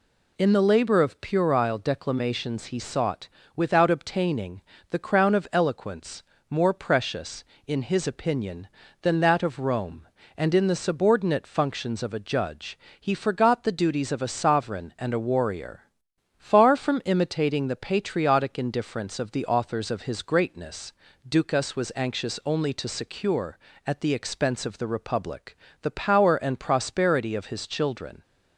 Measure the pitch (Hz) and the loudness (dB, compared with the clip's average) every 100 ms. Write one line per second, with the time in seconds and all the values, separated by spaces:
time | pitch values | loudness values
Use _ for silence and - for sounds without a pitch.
0 | _ _ _ - 196 208 196 220 233 202 | _ _ _ 0 4 6 6 4 4 4
1 | 147 - - 190 170 131 117 110 143 135 | 4 -2 -2 0 4 4 2 0 -2 -2
2 | - 131 120 120 123 117 - 120 - 139 | -2 -2 -2 -2 -4 -8 -6 -10 -4 -2
3 | 113 87 - _ _ - 170 170 170 165 | -2 -4 -14 _ _ -4 2 4 4 2
4 | - 190 180 139 92 92 _ - _ 170 | -2 -2 -2 -2 -6 -12 _ -20 _ -8
5 | - 196 196 208 - 175 160 120 104 87 | 0 2 4 2 2 0 0 -2 -10 -10
6 | - - _ _ _ 151 180 185 - 139 | -14 -18 _ _ _ 2 2 0 2 2
7 | - 87 - - - _ - 143 120 185 | 2 -8 -10 -14 -18 _ -4 -4 0 -2
8 | 151 - 170 139 101 87 98 _ - _ | -2 -4 -4 -2 -4 -8 -16 _ -20 _
9 | 175 165 165 170 175 135 131 120 90 82 | 0 4 4 4 0 -2 -2 0 -2 -10
10 | - _ - - 156 180 190 175 - 156 | -20 _ -20 -2 2 2 2 0 -2 0
11 | 196 226 185 147 - - 143 - 120 113 | 2 2 2 -2 -2 -2 -2 -2 -6 -6
12 | 117 107 104 135 87 76 - - - - | -6 -8 -4 -2 -2 -6 -16 -18 -20 -10
13 | - 196 220 185 226 240 - 170 170 147 | -6 -2 -2 4 4 4 -2 0 0 0
14 | 139 131 127 - 165 147 117 98 85 - | -2 -4 -4 0 2 2 0 -8 -8 -8
15 | 123 120 117 127 117 90 62 - _ _ | -4 -2 0 0 0 -4 -10 -16 _ _
16 | _ _ _ _ - 214 233 277 - 277 | _ _ _ _ 4 8 8 6 0 -2
17 | - 180 175 - 151 143 135 123 - 190 | 0 0 0 0 0 0 -2 -4 -2 -4
18 | 202 175 156 135 135 - 123 117 - 117 | -2 -2 2 2 0 -4 -4 -4 -6 -8
19 | 101 - 110 135 - 120 117 117 107 110 | -8 -8 -6 -4 0 0 0 -6 -4 -6
20 | - 110 - 165 185 - 80 - - _ | -6 -8 -2 0 0 -6 -14 -14 -18 _
21 | _ _ 127 160 156 147 139 - 123 - | _ _ 0 0 2 -2 -2 -6 -6 -4
22 | 131 - 120 - 143 160 151 131 123 - | -4 -4 -6 -6 -2 -2 -2 -4 -8 -8
23 | - - 208 151 87 - - - - 147 | -10 -6 -2 -2 -4 -10 -20 -12 -8 -4
24 | 156 131 - - 135 123 120 - 117 113 | -2 -2 -6 -2 -2 -2 -8 -6 -4 -4
25 | - 117 87 65 - _ - _ 151 - | -2 -4 -4 -12 -16 _ -20 _ -8 -4
26 | - 202 196 156 139 131 - 131 - - | 2 6 6 4 -2 -6 0 0 0 0
27 | 185 147 113 107 - 110 - - 147 120 | 2 2 0 -6 -6 -10 -8 -2 -2 -2
28 | 73 50 _ _ _ | -12 -14 _ _ _